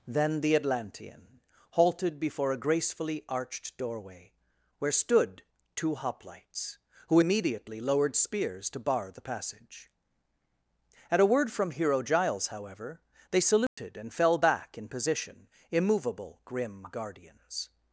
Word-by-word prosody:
Then 150 Hz, +4 st, +1 dB
the 155 Hz, +1 st, +4 dB
Atlantean 130 Hz, -9 st, -4 dB, 0.3 s
halted 170 Hz, -2 st, +3 dB
before 140 Hz, -3 st, -1 dB
a 135 Hz, -, -2 dB
gracefully 155 Hz, +2 st, -1 dB
arched 130 Hz, -1 st, -5 dB
doorway 100 Hz, -8 st, -8 dB, 0.5 s
where -, -, 0 dB
stood -, -, +3 dB, 0.3 s
two 160 Hz, -1 st, -1 dB
hoplites, -, -, -7 dB, 0.3 s
who 165 Hz, 0 st, +7 dB
immediately 170 Hz, -, +2 dB
lowered 140 Hz, +2 st, +2 dB
spears 100 Hz, -, +1 dB
to -, -, -8 dB
bar -, -, -1 dB
the -, -, -18 dB
passage. -, -, -9 dB, 1.2 s
At 175 Hz, +3 st, +5 dB
a 195 Hz, -, +9 dB
word 245 Hz, +2 st, +4 dB
from 200 Hz, -5 st, -1 dB
Hero 145 Hz, -5 st, +1 dB
Giles, 155 Hz, -, +1 dB
however, 105 Hz, -, -11 dB, 0.3 s
they 185 Hz, -, +4 dB
saluted 215 Hz, +7 st, +2 dB
and 115 Hz, +2 st, -11 dB
fell 170 Hz, 0 st, +4 dB
back 165 Hz, -1 st, +2 dB
in 105 Hz, -, -11 dB
position 135 Hz, +6 st, -3 dB, 0.2 s
immovable, 205 Hz, +7 st, 0 dB
grim 110 Hz, -7 st, -7 dB
guardians. 110 Hz, -5 st, -9 dB
150 Hz, 125 wpm, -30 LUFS, 120-170 Hz, 1.2 s, a